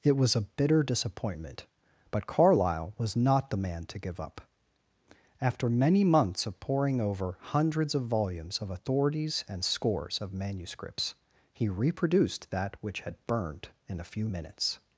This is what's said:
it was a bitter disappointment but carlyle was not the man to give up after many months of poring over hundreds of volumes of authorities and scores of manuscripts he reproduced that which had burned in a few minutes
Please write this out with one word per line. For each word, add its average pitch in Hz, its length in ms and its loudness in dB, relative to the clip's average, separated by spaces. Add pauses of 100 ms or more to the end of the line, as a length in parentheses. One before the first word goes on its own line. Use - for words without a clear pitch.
it 143 140 6
was 131 180 4
a 117 60 2
bitter 147 400 2
disappointment 95 840 -4 (420)
but 104 160 -2
carlyle 95 720 4
was 113 180 -4
not 135 360 2
the 107 60 0
man 87 280 -4
to - 140 -12
give 90 200 -8
up - 220 -10 (960)
after 127 300 0
many 147 340 6
months 151 440 4
of 101 120 -10
poring 139 400 0
over 95 400 -2
hundreds 156 540 0
of 135 100 0
volumes 98 560 -2
of 95 120 -6
authorities 143 760 -2
and 92 160 -6
scores - 560 -2
of 95 140 -8
manuscripts 95 800 -6 (400)
he 110 160 0
reproduced 156 800 0
that 95 320 -4
which 104 200 -6
had - 140 -10 (120)
burned 90 420 -4 (180)
in 92 120 -6
a 90 100 -10
few 107 180 -4
minutes 90 540 -6 (180)